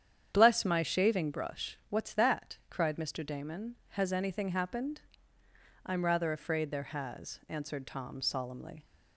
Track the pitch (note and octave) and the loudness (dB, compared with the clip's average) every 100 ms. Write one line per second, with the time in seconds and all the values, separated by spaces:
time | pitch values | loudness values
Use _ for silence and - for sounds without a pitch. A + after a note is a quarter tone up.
0 | _ _ _ G3 A3+ - F#3 E3+ D#3+ - | _ _ _ 8 8 8 2 2 2 4
1 | G3+ G#3 D3+ C#3+ F2 - - - _ G#3+ | 4 4 -2 -2 -6 -6 -10 -12 _ -2
2 | - - B3 G#3 - - _ - D#3+ D3+ | 0 2 4 2 -4 -20 _ 0 0 0
3 | D#3 - D3+ C#3+ D3 E3+ A#3 A#3+ _ - | -4 -4 -6 -4 -4 -6 -8 -10 _ -2
4 | F#3+ F#3 G3 F#3 G3 F3+ F3+ A#3+ C4+ D4+ | 0 0 -2 -2 -2 0 -2 -2 -4 -6
5 | - - _ _ - - - - - F3+ | -14 -20 _ _ -20 -20 -20 -16 -4 0
6 | F3 E3+ E3 D3+ - D#3+ D3+ C#3+ C#3 D3+ | 2 2 2 -2 0 0 0 -2 -4 -4
7 | C3 - - - - D#3 C#3+ C#3+ C3+ C#3 | -4 -8 -12 -14 -8 -6 -4 -6 -6 -8
8 | C3 C3+ - C3+ B2+ B2+ B2+ D#3 - _ | -8 -6 -4 -2 -4 -8 -10 -12 -18 _
9 | _ | _